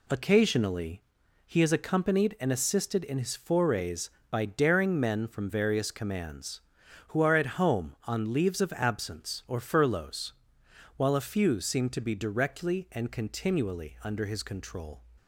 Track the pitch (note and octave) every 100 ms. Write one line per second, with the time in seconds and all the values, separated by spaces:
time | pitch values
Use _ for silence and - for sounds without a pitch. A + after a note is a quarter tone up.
0 | _ B2+ - G#3 A3 B2+ G2+ F2+ E2 F#2
1 | _ _ _ _ _ E3 D#3+ D#3 - F#3+
2 | F3+ F#3+ G#3 - C3 B2+ - G3+ - G3
3 | E3 C3+ A#2 - - E3+ E3+ G#2 F2 E2+
4 | - _ _ A2+ G#2+ G2 D3 F3+ F#3+ E3+
5 | A#2 G#2+ A2 - G2+ G#2 G#2+ G#2+ G#2 -
6 | G#2 F#2+ E2 C#2 - - _ _ - -
7 | - D#3 D#3 D#3+ C#3 - F3+ G#2+ D2+ -
8 | - A#2 A2 B2+ F#3 F#3 F#3 - B2 A2+
9 | - - - - - B2 - E3 C#3+ F#2+
10 | D2+ - - _ _ _ _ - - -
11 | C#3 C#3+ - G#3 G3+ G#2+ - C3+ B2 C3+
12 | A#2 G2+ A2 G#2 C#3 - F3 F#3 F3+ A#2
13 | A2+ - G#2+ - F#3+ F3+ G#2 F2 D#2 -
14 | G#2+ G#2 G2+ G#2+ - F#2+ - F#2 D#2 D2+
15 | - -